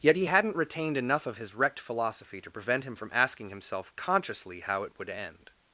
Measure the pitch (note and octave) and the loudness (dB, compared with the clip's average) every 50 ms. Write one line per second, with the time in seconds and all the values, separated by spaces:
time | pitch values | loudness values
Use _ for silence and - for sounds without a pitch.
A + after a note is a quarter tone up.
0 | - D3 D#3+ F#3 F#3+ D#3+ F3+ G3 G#3+ A3 - E3 D#3 - - E3 D#3+ D#3 D3 C#3 | 8 6 6 6 4 4 4 4 4 4 0 0 -2 0 -2 -2 -2 0 0 0
1 | B2 B2 C#3+ D#3 - C3+ A2 A#2 A2+ G2 G2+ A2+ C3+ C#3 - - - - A#2 A#2 | 2 2 2 2 0 -6 -8 -8 -10 -10 0 2 2 2 2 -4 -10 -6 -2 0
2 | A2+ A2+ A2 - - - - F#2+ - G2+ - A2 G2+ A2+ B2 C3+ C3+ C3+ A#2 - | 0 0 -2 -6 -14 -12 -14 -14 -14 -12 -14 -8 0 0 0 0 0 -6 -10 -10
3 | A2 G#2+ - A#2+ B2+ C3 - - A2 G2 G2 G2 - - G#2 F#2+ F#2 - _ - | -10 -2 2 2 4 2 2 -10 -10 -12 -10 -10 -8 -6 -6 -6 -6 -8 _ -8
4 | - - F#3 G3 - - G#2 - - F#2+ F2+ F2 E2 G2+ G2 G2 G#2 - _ - | -2 2 2 2 2 0 -8 -8 -8 -10 -12 -8 -4 -2 -2 -2 -2 -6 _ -10
5 | F#2+ F#2 F#2 G2+ G2+ E2 D#2 - - - _ _ _ _ | -10 -8 -6 -8 -8 -10 -12 -16 -20 -20 _ _ _ _